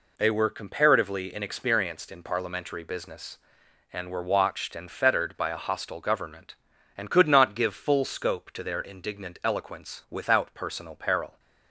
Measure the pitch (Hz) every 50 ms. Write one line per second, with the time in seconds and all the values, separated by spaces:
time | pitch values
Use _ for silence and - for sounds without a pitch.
0 | _ _ _ - 107 110 107 107 110 107 - - 107 95 - - 147 151 135 117
1 | 107 98 98 95 92 92 - 104 104 98 - - - 120 117 110 98 85 82 -
2 | - - 95 87 85 - 90 92 92 90 90 90 87 - - 85 82 82 90 90
3 | - - 82 85 - - - _ _ _ _ _ _ _ _ _ _ _ - 90
4 | 90 90 90 90 90 90 95 98 95 98 - - - - - 85 87 85 - -
5 | 131 131 113 85 85 82 - - 85 80 82 82 - - 95 - - - 90 85
6 | - 104 110 104 92 78 78 80 - - - _ _ _ _ _ _ _ _ -
7 | 101 101 - 180 180 151 147 135 131 104 104 117 117 107 - - - - 143 139
8 | 131 - - - - 113 98 90 _ - _ - 90 90 87 87 87 95 98 92
9 | 90 107 101 101 98 87 87 - - 113 107 95 - - 92 82 78 - - -
10 | _ _ 85 95 - - 113 107 90 - _ - 92 85 - - 87 82 78 _
11 | - - 92 90 78 - _ _ _ _ _ _ _ _